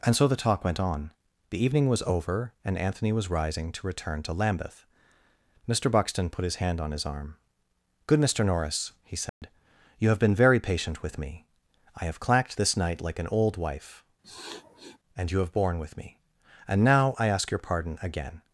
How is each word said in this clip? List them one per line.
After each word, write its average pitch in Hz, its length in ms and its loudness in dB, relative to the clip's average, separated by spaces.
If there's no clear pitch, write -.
And 117 120 6
so 143 120 6
the 131 80 4
talk 107 280 2
went 87 160 0
on. 78 320 -2
the 104 120 -2
evening 139 260 2
was 117 140 2
over, 92 600 -2
and 95 140 -2
Anthony 95 340 -2
was 107 180 -2
rising 80 420 -2
to - 160 -8
return 78 360 -6
to 82 100 -6
Lambeth, 98 520 -2
Mister 120 220 0
Buxton 98 400 2
put 90 160 -4
his 87 120 -2
hand 87 220 0
on 76 120 -4
his 73 160 -6
arm. 73 300 -8
"Good 151 140 4
Mister 135 240 2
Norris," 85 480 0
he - 120 -12
said, - 340 -10
"you 110 120 4
have 110 100 4
been 104 160 6
very 123 240 8
patient 85 420 -2
with - 160 -8
me. 76 300 -10
I - 100 -8
have 82 140 -4
clacked - 400 0
this - 180 0
night 85 240 -2
like 82 180 -6
an 85 100 -4
old 110 280 0
wife, 76 480 -8
and 87 140 -2
you 95 80 2
have 87 120 -2
borne 92 280 0
with 78 180 -10
me: - 220 -16
and 98 160 4
now 135 340 6
I 113 100 2
ask 98 220 0
your 101 100 -2
pardon 82 440 -4
again. 80 380 -8